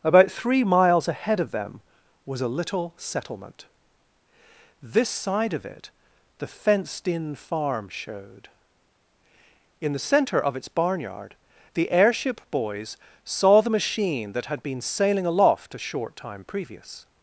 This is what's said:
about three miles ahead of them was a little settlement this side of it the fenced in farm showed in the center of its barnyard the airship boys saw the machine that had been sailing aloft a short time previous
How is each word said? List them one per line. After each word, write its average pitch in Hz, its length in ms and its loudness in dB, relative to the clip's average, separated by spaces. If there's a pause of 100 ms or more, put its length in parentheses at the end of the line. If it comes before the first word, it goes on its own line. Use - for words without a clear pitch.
about 185 280 8
three 254 320 0
miles 180 440 4
ahead 185 320 -2
of 160 120 -4
them 104 300 -6 (440)
was 135 160 -6
a 127 60 0
little 170 500 -4
settlement - 680 -10 (1120)
this 147 280 0
side 208 440 -4
of 147 140 -6
it - 260 -14 (480)
the 139 80 -6
fenced - 600 -2
in 160 280 -4
farm 131 540 -4
showed 104 580 -14 (1300)
in 151 120 -2
the 139 60 -4
center 269 400 2
of 139 160 0
its 127 140 -8
barnyard 120 680 -4 (380)
the 170 180 -2
airship 226 580 2
boys 110 480 -6 (260)
saw 202 380 6
the 220 80 -4
machine 170 640 -2
that 120 140 -4
had 147 160 -6
been 131 180 -6
sailing 196 440 0
aloft 170 500 4
a 120 40 -12
short - 360 -8
time 101 300 -12
previous - 600 -12 (180)